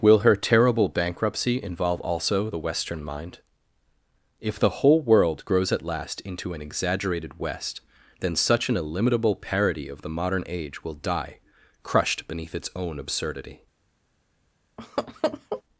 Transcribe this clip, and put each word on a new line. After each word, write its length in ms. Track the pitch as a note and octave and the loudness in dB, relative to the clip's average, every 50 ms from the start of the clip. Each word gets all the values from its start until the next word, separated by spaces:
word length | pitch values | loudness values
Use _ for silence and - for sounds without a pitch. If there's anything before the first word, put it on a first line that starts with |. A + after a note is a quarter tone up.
Will 180 | - G#2+ G#2+ G#2 | 10 8 8 8
her 160 | G#2 A#2 G#2 | 8 6 4
terrible 540 | G2 - - A#2 A2+ A#2+ B2+ A2+ A#2 G#2 F2 | 4 4 4 6 6 6 4 4 2 0 2
bankruptcy 720 | - F2+ F2 F2+ F2 - - G#2+ - - - B2 B2 B2+ | 2 -2 -2 -2 -2 -2 -2 -2 -2 -2 -2 -2 -2 -2
involve 400 | - F#2+ F2+ E2 F2+ F2 F2 E2+ | -4 -8 -4 -2 0 0 0 -2
also 480 | - F2 F2 E2 - - G#2 G2 G#2+ | -2 -4 -4 -2 -2 0 0 0 0
the 100 | A2 G2 | -2 -4
Western 460 | E2 D2+ D#2+ D#2 - - - E2 D#2 | -4 -4 -4 -4 -4 -6 -6 -8 -8
mind? 360 | D2 D2+ D2 D2+ D#2+ F#2 - - _ _ _ _ _ _ _ _ _ _ _ _ _ _ _ _ _ _ _ _ | -8 -8 -8 -8 -10 -10 -14 -18 _ _ _ _ _ _ _ _ _ _ _ _ _ _ _ _ _ _ _ _
If 180 | - G#2+ G#2 | -6 -6 0
the 120 | - A#2+ G2+ | 2 2 2
whole 340 | - - - C#3 D#3 D#3+ | 2 4 6 6 6 6
world 420 | D3 A#2+ A2 G#2+ F2+ E2+ D#2 - - | 6 6 6 6 6 4 0 -4 -2
grows 280 | - F#2+ F#2 F#2+ - | 0 2 2 2 2
at 100 | A2+ - | -2 -2
last 380 | D2+ E2+ E2 D2+ D2+ - - - | -2 -4 -4 -4 -6 -8 -10 -10
into 320 | - G2 F#2 - - F2+ | -8 -10 -10 -8 -6 -8
an 80 | E2+ D#2 | -8 -6
exaggerated 800 | D2+ D2+ D2+ - - F2 F#2 F#2 - F#2+ F2 E2+ D#2+ D#2 - E2+ | -8 -8 -6 -4 -2 -2 -2 0 0 -2 -2 -2 -4 -8 -8 -6
West, 400 | D#2+ D#2 D2 - - - - - _ _ _ _ _ _ _ _ | -6 -6 -6 -6 -8 -10 -12 -12 _ _ _ _ _ _ _ _
then 160 | - F2 E2 | -4 -2 -2
such 320 | - - - A#2 A#2+ - - | 0 2 2 2 2 2 0
an 80 | A#2+ | 0
illimitable 580 | F#2 D#2 D2+ D#2+ F#2 A2+ B2 A#2+ A2+ A2+ A2 G2 | -2 -2 -2 -2 0 2 2 2 4 2 0 0
parody 540 | - - - F#2+ G2 G#2 F#2+ D#2+ D#2 C#2+ C#2 | 0 -4 -2 0 2 2 2 0 -2 -8 -10
of 120 | C#2+ - | -10 -10
the 80 | - E2 | -8 -6
modern 360 | D#2+ E2 F2 F#2 F#2+ F#2+ - | -4 -2 -2 0 -2 -2 -2
age 380 | - F2 F2 D#2 C#2+ - - _ | -4 -6 -6 -6 -8 -10 -10 _
will 100 | D#2+ D#2 | -10 -10
die, 440 | D2+ - F#2+ F2 D#2+ C#2 - - _ _ _ _ _ _ _ _ _ | -6 -4 -4 -4 -4 -4 -8 -14 _ _ _ _ _ _ _ _ _
crushed 460 | _ - - A2+ - - - - - - | _ 2 2 2 2 2 -4 -6 -8 -8
beneath 260 | - E2 D#2+ - - | -8 -8 -8 -6 -8
its 160 | E2+ - - _ | -8 -8 -8 _
own 200 | F#2 F#2 E2+ D#2 | -4 -4 -4 -4
absurdity. 640 | C#2+ C2+ - - - - D#2 C#2+ C#2 - - - - _ _ _ _ _ _ _ _ _ _ _ _ _ _ _ _ _ _ _ _ _ _ _ - A3+ - - - - - - - - D4+ D4+ - _ _ G#4 G#4 _ _ _ | -8 -8 -6 -6 -4 -4 -6 -6 -8 -12 -12 -18 -18 _ _ _ _ _ _ _ _ _ _ _ _ _ _ _ _ _ _ _ _ _ _ _ -20 -20 -6 -6 -6 -6 -6 -6 -2 -2 -2 -2 -6 _ _ -8 -8 _ _ _